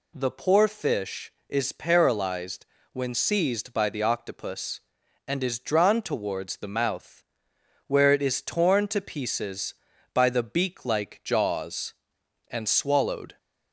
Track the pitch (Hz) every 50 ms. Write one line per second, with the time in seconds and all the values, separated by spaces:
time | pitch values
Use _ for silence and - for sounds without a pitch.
0 | _ _ _ 135 131 127 - - - 185 190 208 220 208 - - - 143 120 101
1 | 98 - - - - - _ _ _ _ - 139 131 - - - - 160 170 175
2 | 165 139 117 104 98 92 92 90 90 92 - - - _ _ _ _ _ _ 127
3 | 127 123 101 - - - 208 208 170 135 120 107 - - _ 117 107 107 98 104
4 | 104 110 120 - _ - - - - 98 95 - - - - - _ _ _ _
5 | _ _ _ _ _ - 139 135 131 123 117 - _ - 151 160 175 196 220 233
6 | 214 - 151 113 104 101 95 95 95 92 - _ - 98 101 113 120 113 95 90
7 | - - - _ _ _ _ _ _ _ _ _ _ _ _ _ _ _ 135 139
8 | 143 139 143 143 143 135 123 - - - - 170 170 180 190 202 208 202 - 202
9 | 202 - - 151 127 117 - - 107 98 95 98 - - - _ _ _ _ _
10 | _ _ _ 127 127 127 123 123 117 110 _ 175 185 185 - - - 123 113 107
11 | 104 _ - - _ - 123 110 104 95 87 80 80 85 - - - - _ _
12 | _ _ _ _ _ _ _ _ _ _ - 117 110 - - - - 139 143 143
13 | 123 101 87 90 92 - - _ _ _ _ _ _ _